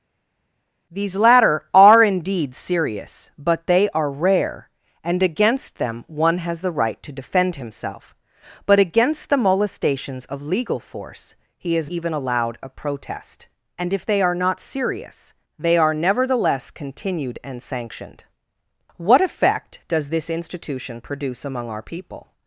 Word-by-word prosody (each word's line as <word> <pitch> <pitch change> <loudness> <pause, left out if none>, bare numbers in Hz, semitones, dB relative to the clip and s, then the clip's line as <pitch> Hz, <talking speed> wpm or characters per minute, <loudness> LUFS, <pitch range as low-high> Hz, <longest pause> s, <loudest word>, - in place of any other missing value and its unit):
These 195 +1 -4
latter 220 -9 +6
are 210 +4 +11
indeed 185 - -1
serious, 160 - -1
but 165 +2 -1
they 185 +3 +4
are 155 -2 -1
rare, 180 +7 -1 0.3
and 175 +2 -2
against 210 - +2
them 115 0 -4
one 165 +2 +1
has 170 0 -4
the 185 - -1
right 115 -8 -2
to 145 - -8
defend 180 +6 -1
himself, 115 -6 -7 0.5
but 200 0 +5
against 230 - +3
the 285 - +3
molestations 185 - 0
of 140 +1 -8
legal 185 +12 -3
force - - -9 0.2
he 170 -2 -2
is 160 -1 -1
even 170 -2 -4
allowed 120 -5 -2
a 135 - -11
protest, 140 +1 -7 0.3
and 180 +1 -4
if 195 -2 -3
they 205 -2 +1
are 175 -1 +1
not 180 +1 0
serious 380 - -3 0.2
they 170 0 +2
are 155 -2 +4
nevertheless 195 - 0
continued 145 -2 -6
and 130 -3 -9
sanctioned. 120 -5 -7 0.7
What 215 +10 +5
effect 375 - -1
does 160 -4 -1
this 165 +1 -1
institution 150 -8 -5
produce 140 -2 -5
among 125 -4 -6
our 110 -1 -7
people? 170 +10 -12
170 Hz, 140 wpm, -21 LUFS, 140-190 Hz, 0.7 s, are